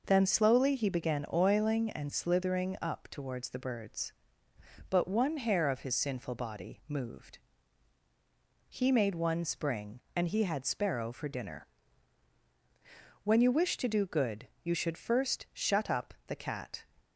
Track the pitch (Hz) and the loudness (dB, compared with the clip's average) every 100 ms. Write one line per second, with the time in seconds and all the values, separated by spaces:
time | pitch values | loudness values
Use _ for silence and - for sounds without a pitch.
0 | - 196 190 - 214 240 277 262 208 175 | 4 4 4 4 6 6 4 2 0 0
1 | 165 147 - 170 190 208 214 226 226 - | 0 -2 0 2 4 4 2 0 -2 -4
2 | 143 - - 180 185 185 185 185 170 - | -6 -4 0 0 2 0 -2 -4 -4 -6
3 | - - 135 127 - 127 131 117 110 - | -8 -8 -6 -6 -6 -8 -6 -6 -8 -10
4 | - _ _ _ _ - - - - 185 | -10 _ _ _ _ -20 -20 -20 0 2
5 | - 202 277 320 233 185 151 131 135 - | 4 2 2 0 0 2 2 0 -2 -2
6 | 143 127 - 120 117 107 98 120 - 143 | -2 -4 -6 -4 -6 -6 -10 -12 -6 -4
7 | 120 67 - - _ _ _ _ _ _ | -4 -8 -16 -20 _ _ _ _ _ _
8 | _ _ _ _ _ _ _ - 254 254 | _ _ _ _ _ _ _ -2 2 4
9 | 202 170 165 165 170 - 151 113 104 117 | 4 2 0 0 -2 -2 -2 -2 -6 -14
10 | _ - 165 214 190 147 - - 202 127 | _ -2 0 0 0 -2 -4 -2 0 0
11 | 113 123 147 135 101 76 - _ _ _ | -4 -4 -6 -6 -8 -10 -14 _ _ _
12 | _ _ _ _ _ _ _ _ - - | _ _ _ _ _ _ _ _ -20 -20
13 | - - 208 226 247 262 359 - 247 214 | -20 -8 2 4 6 4 0 0 0 0
14 | 196 156 123 107 - _ 170 170 170 165 | 0 0 0 -2 -12 _ -4 -2 -2 -4
15 | - 240 269 - - - - 202 214 131 | 0 0 0 -6 -8 -6 0 0 0 -2
16 | - - - 151 - 107 71 - - _ | -4 -20 -12 -8 -6 -6 -8 -14 -16 _
17 | _ | _